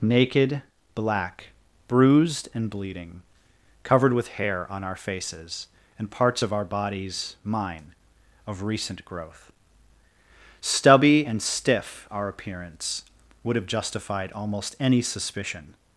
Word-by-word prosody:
Naked, 130 +4 +4 0.3
black, 105 -5 -3 0.4
bruised, 140 +4 +5
and 115 -2 -4
bleeding, 90 -3 -10 0.6
covered 130 0 +5
with 120 -1 -1
hair 100 -3 -3
on 100 0 -8
our 95 0 -6
faces 85 -4 -7 0.3
and 110 -2 -7
parts 125 +1 +2
of - - -1
our 105 0 -1
bodies 100 -3 -5
mine, 95 -8 -5 0.5
of 105 -3 -9
recent 105 -3 -5
growth, 85 -3 -13 1.1
stubby 145 +2 +8
and 110 -6 -4
stiff - - 0
our 100 -1 -4
appearance 90 -5 -7 0.4
would 120 0 -1
have 115 - -2
justified 95 +1 -4
almost 100 -1 -6
any 130 -3 +4
suspicion. 115 -5 -5
105 Hz, 115 wpm, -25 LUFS, 95-125 Hz, 1.1 s, stubby